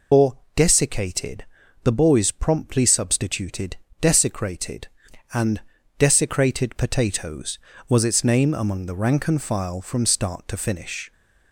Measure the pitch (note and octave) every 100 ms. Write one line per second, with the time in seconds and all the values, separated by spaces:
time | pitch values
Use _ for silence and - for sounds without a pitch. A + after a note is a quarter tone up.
0 | _ C#3 C3+ - _ - D#3+ - C#3+ -
1 | F#2 - - C2 - - _ _ C3 A#2
2 | D#3+ C3 G2 - - D#3 - C3+ B2 -
3 | F#2 - G2+ - F2+ - F#2+ - - -
4 | D#3+ - A#2 - G2+ F2 - A#1+ - _
5 | _ - _ A#2+ A2+ G#2+ - _ _ _
6 | C#3+ - D3+ - C3+ - B2 - A#2+ -
7 | A2+ - E2 D2+ - - - - - A#2+
8 | A2+ - A#2+ A#2+ C#3+ C#3+ A2 F#2+ F#2 F2+
9 | A2 C#3+ - D3+ - G#2 F#2 F2+ - B2
10 | A2+ - G2 F2 - G#2 - F2+ - -
11 | - _ _ _ _